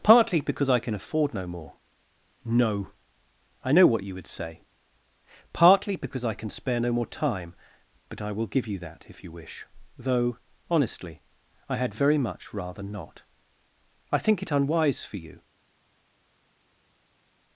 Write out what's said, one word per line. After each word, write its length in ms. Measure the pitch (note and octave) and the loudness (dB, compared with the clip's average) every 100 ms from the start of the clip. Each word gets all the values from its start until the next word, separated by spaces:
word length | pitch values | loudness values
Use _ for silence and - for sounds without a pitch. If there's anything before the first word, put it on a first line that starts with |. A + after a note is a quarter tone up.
"Partly 380 | - A#3+ A3+ E3+ | 8 8 8 0
because 280 | C#3 C3+ C3+ | 0 -2 2
I 100 | B2 | 2
can 160 | - | 0
afford 380 | G#2 - D#3 D3 | -6 -4 -2 0
no 120 | G2 | -2
more. 300 | F2+ F2 D2+ - _ _ _ _ _ _ | -6 -8 -10 -18 _ _ _ _ _ _
No! 480 | A2+ A#2 A#2 G#2 F#2+ _ _ _ _ _ _ _ | 0 2 2 0 -6 _ _ _ _ _ _ _
I 80 | C3 | 2
know 140 | D#3 | 6
what 180 | F3 A2 | 6 4
you 120 | G2 | -4
would 120 | F#2 E2 | -10 -10
say. 360 | - E2 E2 _ _ _ _ _ _ _ - _ | -8 -8 -8 _ _ _ _ _ _ _ -20 _
Partly 420 | - E3+ F#3+ - | 4 6 6 2
because 300 | F#3+ C3 B2+ | -6 -6 -4
I 80 | A#2 | -4
can 160 | A2 A2 | -4 -6
spare 300 | - - A#2+ | -6 -2 0
no 120 | A#2+ | 0
more 140 | A#2+ | 0
time. 500 | A#2 - D3 G2 E2+ - - _ _ _ _ | -2 -2 -2 -2 -8 -14 -20 _ _ _ _
But 120 | G#2 | -8
I 100 | G#2+ | -6
will 160 | G#2 A2+ | -4 -2
give 200 | C3+ A2 | -2 -2
you 100 | F#2+ | -6
that, 260 | E2+ E2 - | -6 -14 -18
if 160 | - | -14
you 80 | F2 | -12
wish, 340 | E2 D#2+ - - - - - | -12 -12 -14 -16 -18 -20 -8
though, 400 | B2+ B2 A#2+ A#2+ _ _ _ | -2 0 0 -4 _ _ _
honestly, 520 | E3 B2+ - F2 D#2+ _ _ _ _ - | 2 2 -2 -10 -12 _ _ _ _ -6
I 80 | A#2+ | -2
had 160 | B2 | -2
very 240 | G2+ C#3 D3+ | 2 2 2
much 360 | A2+ - - | 0 -4 -8
rather 300 | G#2+ F2+ F2+ | -6 -6 -8
not. 400 | G2+ G2+ E2 - _ _ _ _ _ _ _ _ _ | -8 -8 -10 -16 _ _ _ _ _ _ _ _ _
I 60 | C#3+ | 0
think 240 | - G#3+ | 2 0
it 80 | F3 | 2
unwise 540 | C#3+ C#3 E3 D#3 C3 | 0 2 2 2 0
for 140 | - F#2+ | -6 -10
you. 240 | D#2+ D#2+ _ _ _ _ _ _ _ _ _ _ _ _ _ _ _ _ _ _ _ _ _ | -10 -16 _ _ _ _ _ _ _ _ _ _ _ _ _ _ _ _ _ _ _ _ _